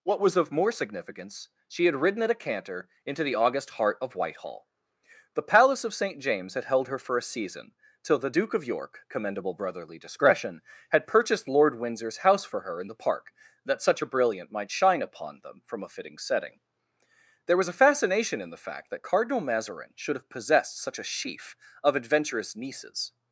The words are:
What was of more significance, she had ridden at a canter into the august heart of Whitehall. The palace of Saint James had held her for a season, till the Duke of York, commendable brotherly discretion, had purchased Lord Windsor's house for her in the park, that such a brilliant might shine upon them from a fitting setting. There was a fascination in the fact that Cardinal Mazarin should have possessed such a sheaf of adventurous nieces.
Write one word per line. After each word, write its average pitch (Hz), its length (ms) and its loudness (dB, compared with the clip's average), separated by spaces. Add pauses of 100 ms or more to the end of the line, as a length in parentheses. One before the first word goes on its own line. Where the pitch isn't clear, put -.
What 185 160 0
was 185 160 4
of 160 160 4
more 175 200 2
significance, 101 760 -10 (180)
she - 180 0
had 165 100 4
ridden 196 280 2
at 220 80 0
a 233 40 2
canter 95 540 -8 (160)
into 143 180 -4
the 135 120 -2
august 123 360 2
heart - 300 0
of 127 140 -8
Whitehall. 78 520 -6 (680)
The 147 80 -2
palace 254 400 6
of 147 100 -6
Saint 185 260 -4
James 127 360 -2
had 127 80 -4
held 131 240 2
her 131 100 -6
for 123 220 -2
a 117 40 -4
season, 92 500 -8 (280)
till 151 160 2
the 135 140 -4
Duke 175 240 0
of 185 100 -2
York, 87 460 -8
commendable 98 440 -4
brotherly 85 460 -8
discretion, 87 600 2 (300)
had 156 140 2
purchased 220 440 2
Lord 143 280 6
Windsor's 113 420 -6
house 190 260 4
for 101 160 -6
her 90 180 -8
in 196 80 -8
the - 80 -14
park, - 380 -2 (320)
that 131 160 -2
such - 200 2
a 139 80 -4
brilliant 110 440 0
might 104 180 -6
shine 185 300 4
upon 73 400 -10
them - 240 -18
from 101 180 -10
a 90 60 -12
fitting 76 280 -16
setting. - 440 -4 (840)
There 175 120 4
was 180 100 0
a 175 120 -10
fascination 226 600 4
in 85 120 -10
the 82 40 -12
fact - 360 -12
that - 100 -10
Cardinal 233 380 0
Mazarin 110 560 -4
should - 180 -6
have - 160 -8
possessed - 500 2
such - 200 -8
a 101 40 -10
sheaf - 520 -10 (260)
of 143 140 4
adventurous 131 580 0
nieces. - 600 -10 (180)